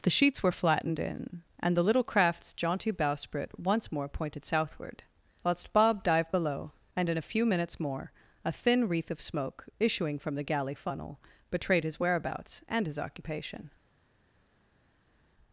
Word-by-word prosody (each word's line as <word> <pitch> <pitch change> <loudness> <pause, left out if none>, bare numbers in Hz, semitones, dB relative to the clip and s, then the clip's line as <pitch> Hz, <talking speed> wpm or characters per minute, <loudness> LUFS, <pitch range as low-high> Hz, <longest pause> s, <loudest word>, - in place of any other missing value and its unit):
The - - +4
sheets 280 - +6
were 185 - +5
flattened 165 -2 +2
in, 175 -2 -6 0.2
and 175 0 +2
the 175 - +6
little 225 +7 +5
craft's 175 -7 +3
jaunty 180 +6 0
bowsprit 145 -4 -2
once 205 +5 0
more 145 -3 -3
pointed 150 -1 -7
southward; 155 -1 -2 0.4
whilst 175 0 -1
Bob 215 -1 +6
dived 165 -1 +3
below, 155 -4 -1 0.2
and 180 -2 +1
in 165 - +1
a 160 - -6
few 230 +1 +3
minutes 175 -5 0
more 140 -4 -4 0.3
a - - 0
thin 240 -3 +3
wreath 165 -1 -1
of 165 - -4
smoke 140 -4 -4
issuing 175 -10 +2
from 145 0 -5
the 145 - -3
galley 140 -2 -1
funnel 145 0 -7 0.3
betrayed 180 -1 +2
his 160 -1 -3
whereabouts 175 - -1
and 225 -2 +1
his 145 -2 -5
occupation. - - -8
170 Hz, 160 wpm, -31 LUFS, 150-190 Hz, 0.4 s, sheets